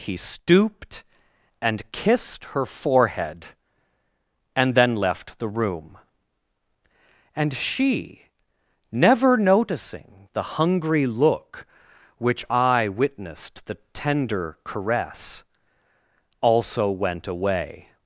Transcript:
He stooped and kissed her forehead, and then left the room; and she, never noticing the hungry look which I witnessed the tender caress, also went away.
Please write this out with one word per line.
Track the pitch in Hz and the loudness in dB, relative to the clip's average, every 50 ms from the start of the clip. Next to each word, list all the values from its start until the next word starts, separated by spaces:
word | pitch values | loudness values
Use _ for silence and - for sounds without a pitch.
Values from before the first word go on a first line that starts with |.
He | - - 92 | -6 -6 -6
stooped | 87 - - - - _ - 170 190 214 220 - _ - _ - - _ _ _ _ _ _ _ _ _ _ _ _ | -6 -6 -10 -12 -8 _ 6 6 6 6 2 -2 _ -18 _ -18 -20 _ _ _ _ _ _ _ _ _ _ _ _
and | 117 113 107 104 - _ | -2 -2 -2 -2 -6 _
kissed | - - - 202 233 233 - - - - - | -12 -2 2 2 2 2 0 -8 -10 -10 -12
her | - - 139 131 | -6 -4 -4 -4
forehead, | - - - - 151 131 127 120 104 - 95 85 78 80 87 - - - _ _ _ _ _ _ _ _ _ _ _ _ _ _ _ _ _ _ _ _ | -4 -8 -6 -2 -2 0 0 0 -2 -2 -6 -6 -6 -8 -14 -18 -20 -20 _ _ _ _ _ _ _ _ _ _ _ _ _ _ _ _ _ _ _ _
and | 131 131 131 120 | 0 0 4 6
then | 123 123 123 117 | 6 4 4 4
left | 107 98 92 85 - - - - | 2 0 0 0 -2 -8 -20 -10
the | _ 120 | _ -6
room; | 107 104 117 113 101 90 80 80 80 90 - _ _ _ _ _ _ _ _ _ _ _ _ _ _ _ _ _ _ _ _ _ _ _ _ _ _ _ | -4 -2 -2 -2 -2 -2 -6 -10 -16 -20 -20 _ _ _ _ _ _ _ _ _ _ _ _ _ _ _ _ _ _ _ _ _ _ _ _ _ _ _
and | 151 151 151 143 | -2 -2 -2 -2
she, | - - - - - 269 277 233 113 - - - _ _ _ _ _ _ _ _ _ _ _ _ _ _ _ | -2 -4 -4 -2 0 0 0 0 -2 -4 -8 -16 _ _ _ _ _ _ _ _ _ _ _ _ _ _ _
never | 110 117 147 202 262 226 254 262 247 | 0 4 6 6 6 6 4 4 4
noticing | 226 208 185 190 214 233 - 180 127 - - - 82 - - 101 95 101 _ _ | 4 4 4 4 4 4 0 -6 -8 -8 -10 -12 -14 -16 -18 -20 -20 -20 _ _
the | 107 101 - - | -6 -6 -4 0
hungry | - 160 175 185 180 156 160 160 151 139 | 0 2 2 2 0 0 0 0 0 0
look | 123 110 113 143 156 117 - _ _ - - - _ _ _ _ _ - - - _ _ | 0 0 2 2 2 2 0 _ _ -20 -20 -20 _ _ _ _ _ -20 -20 -20 _ _
which | _ 113 120 120 - - - | _ 0 0 0 0 -4 -2
I | 117 123 127 127 127 120 110 | 0 2 4 4 4 2 2
witnessed | 104 95 107 135 143 - - 101 85 76 - - - _ - - | 0 0 0 -2 -2 -2 -8 -12 -12 -12 -12 -14 -16 _ -16 -12
the | - 101 _ _ _ _ | -12 -12 _ _ _ _
tender | - - 147 143 147 135 110 110 95 85 80 76 _ _ | -6 -2 -2 0 0 0 -2 -2 -4 -4 -6 -8 _ _
caress, | - - 110 95 104 120 117 90 78 - - - - - - _ _ _ _ _ _ _ _ _ _ _ _ _ _ _ _ _ _ _ _ | -10 -8 -6 -2 0 -2 -2 -2 -6 -8 -10 -8 -8 -10 -12 _ _ _ _ _ _ _ _ _ _ _ _ _ _ _ _ _ _ _ _
also | - 120 113 117 113 - - 120 104 101 | 2 4 4 4 2 0 -2 -2 0 0
went | 98 92 98 90 87 85 - | 0 0 -2 -2 -2 -4 -6
away. | 101 90 87 95 98 95 90 78 71 82 85 - _ _ _ _ | -8 -6 -2 -2 0 0 -2 -4 -6 -12 -18 -20 _ _ _ _